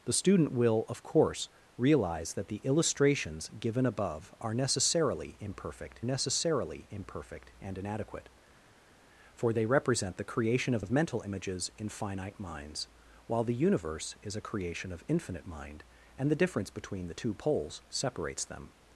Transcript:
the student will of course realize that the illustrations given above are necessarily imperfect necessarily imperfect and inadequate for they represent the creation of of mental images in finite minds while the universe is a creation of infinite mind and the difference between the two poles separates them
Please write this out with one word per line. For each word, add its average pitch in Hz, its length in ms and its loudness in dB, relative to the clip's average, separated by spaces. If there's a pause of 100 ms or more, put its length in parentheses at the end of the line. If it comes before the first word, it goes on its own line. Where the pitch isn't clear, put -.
the 117 80 0
student 180 380 6
will 117 380 4
of - 140 -6
course 107 440 4 (300)
realize 101 560 4
that 104 140 -6
the 110 100 -4
illustrations 139 920 2
given 117 360 0
above 98 560 -2
are 113 140 -2
necessarily 127 840 2
imperfect 92 640 -10
necessarily 117 840 -2
imperfect 85 680 -10
and 95 180 -8
inadequate 104 520 -6 (1040)
for 113 180 2
they 110 120 2
represent 113 500 2
the 101 100 -6
creation 123 480 2
of 104 120 0
of 95 120 -2
mental 127 320 2
images 95 560 -6
in 107 100 -6
finite 98 500 -6
minds 76 480 -10 (380)
while 117 180 0
the 120 120 0
universe 117 680 0
is 101 140 -10
a 107 80 -6
creation 92 480 -4
of 87 160 -10
infinite 147 400 -2
mind 76 380 -12 (300)
and 135 140 0
the 151 80 4
difference 147 320 2
between 92 380 -8
the 82 80 -8
two 110 200 -4
poles 90 540 -2
separates 82 560 -4
them - 300 -14 (220)